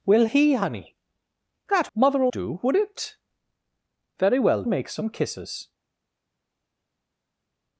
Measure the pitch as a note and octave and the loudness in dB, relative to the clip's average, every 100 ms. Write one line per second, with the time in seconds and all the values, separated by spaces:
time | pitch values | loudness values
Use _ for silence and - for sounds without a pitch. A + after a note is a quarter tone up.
0 | - A3 A3 C#4 D4 B3+ F#3+ A2 - _ | 4 2 4 4 2 2 -2 -6 -14 _
1 | _ _ _ _ _ _ - G4 - G#3+ | _ _ _ _ _ _ -2 -2 -2 2
2 | C4+ C4+ B3+ G#3+ C#3+ E3+ A3+ F4+ G#4 - | 2 2 0 -2 -6 -4 0 0 -2 -8
3 | - _ _ _ _ _ _ _ _ _ | -16 _ _ _ _ _ _ _ _ _
4 | _ _ F#3+ C4 G#3 G#2+ A#3 D3+ A#2+ - | _ _ 0 2 2 2 0 -4 -4 -8
5 | A2 - C#3 - F#2 - - _ _ _ | -8 -4 -6 -6 -12 -14 -16 _ _ _
6 | _ _ _ _ _ _ _ _ _ _ | _ _ _ _ _ _ _ _ _ _
7 | _ _ _ _ _ _ _ | _ _ _ _ _ _ _